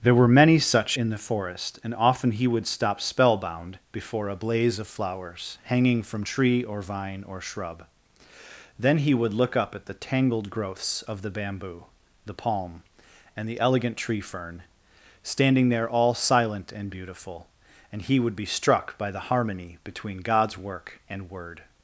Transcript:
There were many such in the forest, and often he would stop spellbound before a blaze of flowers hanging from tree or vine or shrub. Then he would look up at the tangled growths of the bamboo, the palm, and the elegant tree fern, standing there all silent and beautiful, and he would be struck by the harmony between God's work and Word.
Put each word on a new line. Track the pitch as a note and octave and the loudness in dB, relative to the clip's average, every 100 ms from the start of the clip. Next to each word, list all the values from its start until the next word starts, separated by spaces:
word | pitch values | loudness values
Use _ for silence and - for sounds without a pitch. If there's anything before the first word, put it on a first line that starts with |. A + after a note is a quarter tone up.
There | A#2+ | 8
were | A#2+ A#2+ | 8 10
many | C3 D#3 D#3+ | 10 10 8
such | - A#2 G#2 | 6 2 2
in | - A2+ | -2 -2
the | G#2+ | -4
forest, | - A2 F#2 F2+ - - | -4 -4 -4 -8 -10 -10
and | A2+ | -10
often | A2 A#2+ B2+ B2 | 2 4 4 0
he | G#2+ B2+ | 0 0
would | A#2 G2 | 0 -2
stop | - A2 G2+ | -2 -2 -2
spellbound | - - B2+ G#2+ F#2 E2 F2 F#2+ _ | -4 4 4 4 -2 -8 -12 -14 _
before | G#2+ - A2+ G2+ | -12 -6 -6 -6
a | F#2+ | -6
blaze | A2 A#2 A#2+ G#2+ | -2 2 2 0
of | G#2 | -8
flowers | - G2 F#2 F2+ F2 - - | -6 -6 -6 -12 -12 -14 -14
hanging | - B2 B2+ A#2+ | -2 2 4 2
from | G#2 G#2+ | -2 -6
tree | G2+ - B2+ B2 | -6 0 2 2
or | A2 G#2 | -2 -8
vine | F#2 G2 G2 F#2+ | -6 -8 -8 -10
or | G2 F#2+ | -12 -12
shrub. | - - F2 E2 - _ _ _ - - - - - - | -10 -8 -8 -10 -18 _ _ _ -20 -20 -20 -20 -20 0
Then | B2 D#3 | 2 2
he | D3 | 2
would | B2+ A2+ | 2 2
look | G#2 B2 | 2 2
up | B2+ G2+ | 2 -2
at | G#2 | -6
the | - | -12
tangled | G2 - C3 C3 A2+ G2+ | -14 -4 0 2 0 -4
growths | A2+ G2 F#2+ - - | -6 -6 -6 -6 -6
of | - G#2 | -8 -8
the | G#2 | -6
bamboo, | F#2+ G2+ G2 F#2+ E2+ - _ _ _ | -6 -6 -8 -10 -14 -20 _ _ _
the | - | -16
palm, | F#2 A#2 G2+ F2+ E2+ _ _ _ - _ - | -6 -4 -4 -6 -14 _ _ _ -20 _ -10
and | A2 | -8
the | A#2 | 0
elegant | B2 C3 A#2+ | 2 2 0
tree | A2+ - G#2+ | -4 -4 -4
fern, | - F#2 E2+ E2+ - _ _ _ - _ | -4 -10 -12 -14 -20 _ _ _ -20 _
standing | - - C3+ C3 B2 | -8 2 4 6 4
there | A#2 A#2 | 2 2
all | A#2 A#2+ | 4 4
silent | A2+ - B2+ A2+ G#2 F2 | 2 4 4 4 -4 -10
and | G#2 G2+ | -8 -8
beautiful, | F#2 F#2 F2+ - E2+ - _ _ - _ | -8 -12 -14 -14 -14 -16 _ _ -20 _
and | G#2 | -10
he | G2+ C3+ | 0 2
would | A#2 | 2
be | G#2 | -2
struck | G#2 - - G#2+ - - | -6 0 2 2 0 -8
by | G2+ | -6
the | F#2+ - | -6 -2
harmony | B2 A2+ F#2 F2 E2+ | 0 0 -4 -10 -14
between | - - G#2+ F#2 | -14 -10 -10 -8
God's | F#2 A2 A2 F#2 | 0 2 2 -4
work | G2 F2+ - - _ | -10 -10 -14 -20 _
and | G2 F2+ | -12 -10
Word. | F#2 E2+ E2 - _ | -12 -12 -16 -20 _